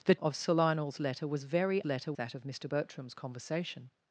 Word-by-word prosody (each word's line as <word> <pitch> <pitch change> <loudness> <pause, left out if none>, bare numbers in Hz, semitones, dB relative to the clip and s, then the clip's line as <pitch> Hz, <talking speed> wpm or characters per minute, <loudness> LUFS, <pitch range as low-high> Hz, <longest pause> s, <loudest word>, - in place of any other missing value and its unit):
The 190 - +9
of 155 -4 0
Sir 175 - +3
Lionel's 155 -4 +4
letter 145 +1 -1
was 145 -1 -2
very 190 +7 +3
letter 145 +1 -1
that 120 0 -5
of 135 -1 -10
Mister 135 +2 -7
Bertram's 145 -3 -3
conversation. 135 +1 -5
145 Hz, 190 wpm, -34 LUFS, 135-160 Hz, -, The